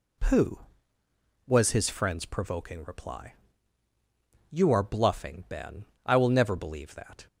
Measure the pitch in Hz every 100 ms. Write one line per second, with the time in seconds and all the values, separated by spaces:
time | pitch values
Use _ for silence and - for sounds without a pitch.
0 | _ _ - 254 120 - - _ _ _
1 | _ _ _ _ - 123 107 110 - -
2 | 98 78 - - 92 90 - 85 78 -
3 | - 64 - _ _ _ _ _ _ _
4 | _ _ _ _ _ 151 185 107 101 107
5 | 110 - 71 85 - 78 69 76 104 _
6 | - 127 123 127 110 90 82 76 73 -
7 | - - - _